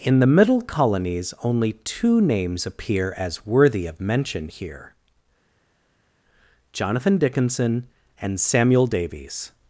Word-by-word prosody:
In 130 0 +3
the 130 - +5
Middle 215 - +5
Colonies 90 - -2
only 115 -2 0
two 230 - 0
names 90 - 0
appear 95 -3 -4
as 90 +1 -7
worthy 115 -4 +3
of 80 -1 -12
mention 110 - -3
here, - - -14 1.8
Jonathan 125 - 0
Dickinson 125 -4 -1 0.3
and 95 -1 -4
Samuel 125 +4 +4
Davies. 85 - -6
115 Hz, 110 wpm, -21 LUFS, 95-130 Hz, 1.8 s, the